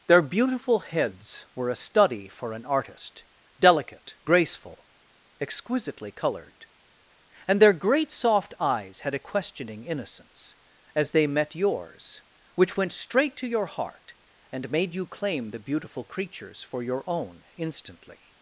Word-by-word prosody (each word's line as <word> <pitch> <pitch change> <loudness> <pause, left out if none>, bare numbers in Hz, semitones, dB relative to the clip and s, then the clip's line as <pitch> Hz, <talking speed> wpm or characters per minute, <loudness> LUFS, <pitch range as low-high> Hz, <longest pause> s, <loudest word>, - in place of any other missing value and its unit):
Their 175 +1 +10
beautiful 240 - +1
heads 110 - -2
were 125 -1 -3
a 125 - -1
study 120 - +4
for 110 +4 -9
an 110 +1 -11
artist, 135 -3 -3 0.4
delicate, - - +4
graceful, 170 +1 +3 0.5
exquisitely 230 - -1
colored. - - -5 0.8
And 195 +2 +3
their 210 -1 +11
great 245 - +1
soft 215 -6 +3
eyes 95 -2 -1
had 140 -1 -4
a - - 0
questioning 130 - -5
innocence, 160 -2 -5 0.4
as 150 -1 +3
they 155 -1 +4
met 150 +2 -1
yours, 200 +4 -2 0.3
which 185 +1 +3
went 195 -3 +1
straight 265 +3 +3
to 255 - -4
your 225 -4 -1
heart - - -9 0.4
and 130 +1 -8
made 170 +3 0
you 185 -1 -4
claim 155 - -4
the 115 - -10
beautiful 140 0 -5
creatures 190 -1 -7
for 125 -2 -7
your 125 +6 -5
own 100 - -5
instantly. 160 - -5
160 Hz, 140 wpm, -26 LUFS, 125-200 Hz, 0.8 s, their